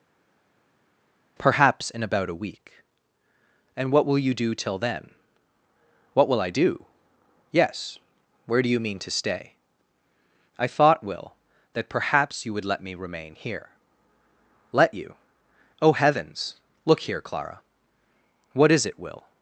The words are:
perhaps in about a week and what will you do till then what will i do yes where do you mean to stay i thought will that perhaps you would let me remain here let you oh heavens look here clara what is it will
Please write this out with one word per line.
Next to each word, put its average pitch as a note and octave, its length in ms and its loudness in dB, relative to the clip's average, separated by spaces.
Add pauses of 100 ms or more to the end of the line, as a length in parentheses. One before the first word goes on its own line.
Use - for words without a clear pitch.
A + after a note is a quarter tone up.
(1400)
perhaps C3+ 540 4
in A2+ 100 -8
about F#2+ 280 -2
a E2+ 120 -8
week - 420 -12 (920)
and C3 160 -2
what C#3+ 160 4
will C#3 100 2
you C3 160 0
do A2+ 220 -2
till F#2+ 240 -6
then A2 320 -6 (1000)
what C3+ 140 4
will B2 120 0
i F#2 100 -2
do C3 380 -2 (640)
yes - 480 -2 (460)
where B2 180 0
do B2 60 0
you A#2+ 100 0
mean G#2+ 180 -6
to F2+ 140 -12
stay - 420 -6 (1040)
i B2 80 0
thought D3+ 380 4
will - 320 -10 (380)
that A2+ 160 -6
perhaps - 540 0
you A2 100 -6
would G2+ 120 -6
let G2 160 -2
me F#2 140 -10
remain E2+ 400 -12
here - 340 -10 (1000)
let C#3 240 4
you - 180 -12 (680)
oh D#3 140 6
heavens C3 600 0 (300)
look D#3 160 4
here F2 200 -6
clara - 400 -10 (920)
what D3+ 180 6
is D#3 120 4
it G2 140 -6
will - 320 -14 (120)